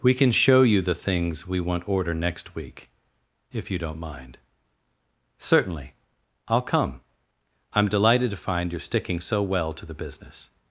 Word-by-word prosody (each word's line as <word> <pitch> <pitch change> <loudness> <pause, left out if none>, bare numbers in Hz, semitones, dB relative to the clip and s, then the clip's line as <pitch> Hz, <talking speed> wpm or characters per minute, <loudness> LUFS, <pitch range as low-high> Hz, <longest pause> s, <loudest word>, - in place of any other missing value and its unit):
We 125 0 +6
can 130 -1 +4
show 130 +3 +7
you 110 -6 +5
the 90 -1 -1
things 85 -2 -3
we 90 0 -2
want 90 +1 -3
order 95 -4 0
next 85 +1 -4
week, - - -12 0.6
if - - -7
you 90 - -2
don't 80 -2 -6
mind." 75 -6 -11 1.0
"Certainly; 80 -8 +1 0.5
I'll - - +3
come. - - -1 0.7
I'm 105 0 +4
delighted 115 +5 +4
to 100 - -6
find 90 -1 -3
you're 85 - -5
sticking 85 +1 -2
so 105 +4 0
well 90 -5 -1
to - - -12
the - - -11
business." - - -12
90 Hz, 165 wpm, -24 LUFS, 85-105 Hz, 1.0 s, show